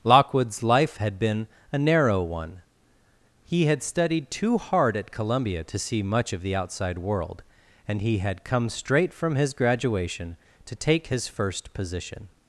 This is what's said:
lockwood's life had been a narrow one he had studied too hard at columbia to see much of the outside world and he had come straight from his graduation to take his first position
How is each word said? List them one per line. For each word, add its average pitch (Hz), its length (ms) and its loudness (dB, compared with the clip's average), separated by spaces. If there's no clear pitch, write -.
lockwood's 123 600 6
life 127 340 4
had 104 220 -2
been 110 280 0
a 143 60 -2
narrow 139 460 4
one 85 380 -8
he 170 200 0
had 147 180 2
studied 165 480 -2
too 233 260 0
hard 135 400 2
at 101 140 -6
columbia 110 540 -2
to - 120 -8
see 107 240 -2
much 104 320 -2
of 90 80 -8
the 95 140 -2
outside 90 420 -4
world 87 460 -4
and 104 140 -4
he 110 160 0
had 95 260 -4
come 120 260 -2
straight 165 440 0
from 165 220 -2
his 135 180 0
graduation 107 840 -2
to - 100 -12
take 160 320 0
his - 220 -4
first - 460 -6
position 92 560 -8